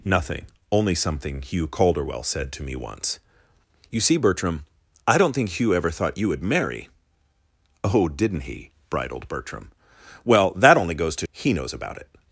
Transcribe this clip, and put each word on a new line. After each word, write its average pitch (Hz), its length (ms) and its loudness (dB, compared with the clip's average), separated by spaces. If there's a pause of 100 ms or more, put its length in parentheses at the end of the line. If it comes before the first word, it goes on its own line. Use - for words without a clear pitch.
"Nothing, 92 440 -2 (240)
only 104 240 2
something 73 460 -4
Hugh 80 260 -4
Calderwell 73 560 0
said 69 300 -6
to - 100 -10
me 65 120 -8
once. 57 440 -8 (720)
You 113 100 -4
see, 165 180 2
Bertram, 90 480 0 (420)
I 120 100 4
don't 170 160 4
think 120 160 -2
Hugh 107 260 0
ever 85 160 0
thought 82 260 -4
you 104 120 -2
would 71 140 -4
marry." 95 460 -2 (960)
"Oh, 101 240 4
didn't 82 340 -2
he?" 62 300 -12 (180)
bridled 64 380 -6
Bertram. - 440 -10 (540)
"Well, 107 300 6
that 135 220 8
only 85 180 0
goes 80 220 -2
to - 140 -6
he - 220 -2
knows 65 200 -4
about - 240 -10
it. - 120 -18 (220)